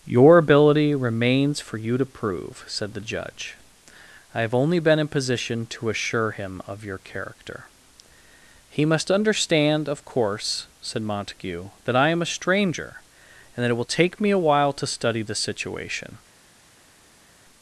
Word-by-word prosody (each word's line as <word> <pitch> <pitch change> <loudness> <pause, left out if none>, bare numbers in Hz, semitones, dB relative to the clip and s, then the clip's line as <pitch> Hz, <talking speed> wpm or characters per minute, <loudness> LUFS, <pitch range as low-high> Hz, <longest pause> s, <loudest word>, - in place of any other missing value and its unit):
"Your 145 +8 +9
ability 150 -1 +6
remains 130 +3 +1
for 115 - -10
you 115 +3 -3
to 135 - 0
prove," 130 - -8
said 105 -1 -6
the 105 0 -12
Judge. 110 - -9 0.8
"I 115 - -3
have 115 0 -3
only 145 +8 +2
been 155 -1 +4
in 155 - 0
position 125 -5 -3
to 115 - -6
assure 110 +1 -1
him 95 -4 -11
of 100 +2 -13
your 100 -2 -9
character." 95 - -13 1.0
"He 145 - -2
must 155 +2 +1
understand, 160 -7 +2
of 145 0 -6
course," - - -3 0.2
said 120 - -6
Montague, 95 -3 -8 0.2
"that 120 - -1
I 135 +4 +5
am 170 +1 0
a 160 - -3
stranger, 185 -2 -1 0.5
and 120 - -5
that 120 - +1
it 120 - 0
will 120 - -4
take 165 - +1
me 205 -2 +2
a 195 - +3
while 145 -4 +3
to 140 - -6
study 115 -4 -2
the 105 - -8
situation." - - -5
135 Hz, 155 wpm, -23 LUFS, 115-155 Hz, 1.0 s, Your